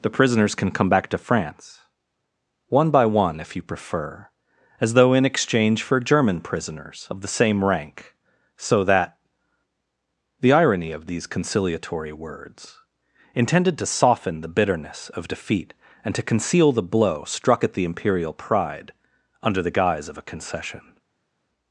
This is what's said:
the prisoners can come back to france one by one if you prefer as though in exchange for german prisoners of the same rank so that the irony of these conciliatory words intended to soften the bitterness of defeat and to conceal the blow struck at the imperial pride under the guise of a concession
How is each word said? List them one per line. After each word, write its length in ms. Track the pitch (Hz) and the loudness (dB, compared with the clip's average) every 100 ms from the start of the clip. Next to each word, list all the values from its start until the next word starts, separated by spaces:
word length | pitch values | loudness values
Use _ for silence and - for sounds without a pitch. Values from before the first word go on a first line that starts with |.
the 80 | 107 | -2
prisoners 460 | - 135 117 104 | 2 4 4 2
can 160 | - 101 | 2 -4
come 180 | - 95 | 0 2
back 200 | 95 - | 2 2
to 80 | 92 | -8
france 640 | - 120 76 - - - _ _ _ _ _ _ _ _ _ | 0 -2 -2 -10 -20 -20 _ _ _ _ _ _ _ _ _
one 200 | 131 160 | 2 4
by 160 | 143 | 4
one 340 | 113 107 90 78 | 4 4 2 -2
if 160 | 82 | -8
you 60 | 92 | -10
prefer 680 | - 85 - 85 73 - - _ _ _ _ _ | -8 -12 -6 -6 -6 -12 -20 _ _ _ _ _
as 160 | 110 | 2
though 180 | 120 127 | 6 6
in 120 | 131 | 6
exchange 580 | 131 - - 117 107 110 | 2 -2 -2 0 2 0
for 160 | - 131 | 0 -2
german 420 | 123 147 123 85 | 2 2 2 -2
prisoners 680 | - 85 82 78 - - - | -4 -8 -8 -14 -16 -20 -12
of 100 | 98 | -10
the 80 | 101 | -8
same 360 | - 113 104 | 0 2 2
rank 500 | 98 90 73 - - _ _ _ _ _ | 2 0 -4 -18 -20 _ _ _ _ _
so 280 | - 110 | 0 2
that 320 | 95 95 87 _ _ _ _ _ _ _ _ _ _ _ _ _ | 4 2 2 _ _ _ _ _ _ _ _ _ _ _ _ _
the 120 | 127 | 4
irony 400 | 147 160 92 82 | 6 4 2 -4
of 140 | 78 80 | -10 -8
these 200 | 87 - | -10 -6
conciliatory 840 | 95 87 107 95 82 - 85 78 | -8 -2 -2 0 -4 -6 -8 -8
words 640 | 76 80 78 71 - - - _ _ _ _ _ | -12 -14 -14 -18 -20 -20 -20 _ _ _ _ _
intended 420 | - 120 170 180 156 | -2 2 2 2 -2
to 80 | - | -6
soften 540 | - 131 117 - 80 | 2 2 2 -2 -8
the 140 | 80 | -4
bitterness 540 | 82 101 85 73 - - | 0 2 0 -6 -16 -12
of 120 | - 85 | -12 -8
defeat 480 | - - 104 - - _ _ | -12 -2 -4 -4 -20 _ _
and 100 | 110 | -6
to 80 | - | -6
conceal 480 | - 113 - 180 151 | -2 -2 2 4 4
the 120 | 117 | 2
blow 420 | 87 110 104 76 | 0 2 2 0
struck 400 | 73 - - 120 | -8 -2 2 2
at 100 | 110 | 2
the 120 | - | -2
imperial 500 | 87 85 107 92 82 | -4 -2 -2 0 -2
pride 580 | - - 107 80 73 67 _ _ _ _ _ | -8 -2 -2 -2 -8 -16 _ _ _ _ _
under 200 | 113 95 | -2 -2
the 80 | 85 | -2
guise 380 | 90 90 78 76 | 0 0 -2 -8
of 100 | 73 | -16
a 80 | - | -14
concession 680 | 82 - 82 - - _ _ _ _ _ _ _ _ _ | -14 -10 -12 -12 -16 _ _ _ _ _ _ _ _ _